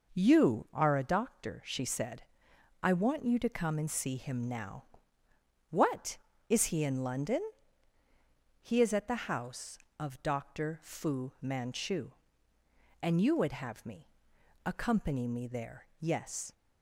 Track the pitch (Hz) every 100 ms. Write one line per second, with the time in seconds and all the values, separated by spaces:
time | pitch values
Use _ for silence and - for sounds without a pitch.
0 | _ 185 196 320 190 117 - - 151 139
1 | 131 185 254 _ 107 82 - - 127 -
2 | 120 110 - _ _ - _ _ 185 180
3 | 214 311 240 240 233 - 165 156 151 -
4 | 139 127 - 127 120 120 101 - - -
5 | _ _ _ _ _ _ _ 160 440 -
6 | - - _ _ _ 220 - 165 147 131
7 | 127 127 147 277 440 - _ _ _ _
8 | _ _ _ _ _ _ - 233 226 208
9 | - 240 - 139 123 - - - - -
10 | 151 131 156 143 - - 156 160 - -
11 | 165 135 127 _ 131 135 123 - - 185
12 | 131 _ _ _ _ _ _ _ _ _
13 | 165 170 226 320 156 135 127 - - 90
14 | - _ _ _ _ _ - - - 214
15 | - 135 120 120 120 120 113 117 - _
16 | 160 139 - - - _ _ _